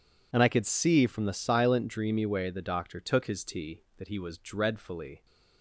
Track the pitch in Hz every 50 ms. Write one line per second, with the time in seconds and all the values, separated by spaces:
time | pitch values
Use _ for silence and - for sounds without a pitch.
0 | _ _ _ _ _ _ - 120 120 120 - 123 104 - - - - 170 170 151
1 | 127 113 - - 107 101 92 - - - 117 117 120 123 127 123 113 120 - 110
2 | 110 107 110 110 110 104 101 95 92 92 90 92 85 101 90 87 85 - - 90
3 | _ - - 131 - - 104 95 - - - 92 78 78 80 - _ _ _ -
4 | 95 - 104 98 90 85 85 - _ - - 101 107 110 113 104 - - 90 82
5 | 76 69 71 - _ _ _ _ _ _ _ _